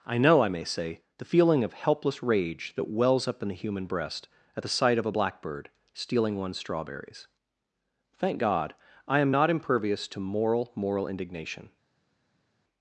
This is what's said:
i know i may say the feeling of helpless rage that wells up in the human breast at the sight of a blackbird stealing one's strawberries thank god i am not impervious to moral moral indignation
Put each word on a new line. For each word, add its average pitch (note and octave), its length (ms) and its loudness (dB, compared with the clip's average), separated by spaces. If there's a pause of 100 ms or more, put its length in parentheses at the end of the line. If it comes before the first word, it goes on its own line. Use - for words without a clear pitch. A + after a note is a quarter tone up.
i A#2+ 120 -2
know C#3+ 240 8
i G#2+ 80 2
may E2+ 140 -4
say E2 380 -6 (180)
the A#2+ 60 -10
feeling E3 380 6
of G2+ 100 -2
helpless - 500 -2
rage F#2+ 520 0
that - 120 -4
wells B2 400 2
up - 160 -6
in G2+ 60 -4
the F#2 120 -8
human G2 240 -4
breast F2 420 -6 (280)
at - 80 -8
the - 80 -8
sight A#2+ 280 2
of A2 80 -2
a A2 60 0
blackbird F#2 640 -4 (240)
stealing A2 420 -2
one's F#2+ 220 -6
strawberries D#2 680 -10 (880)
thank F#3 240 -2
god F#2 360 0 (340)
i C#3 120 4
am C#3 120 2
not D3 200 2
impervious G#2+ 580 -2
to G2+ 120 -10
moral A2 540 -2
moral G2+ 320 -2
indignation F2+ 640 -8 (1080)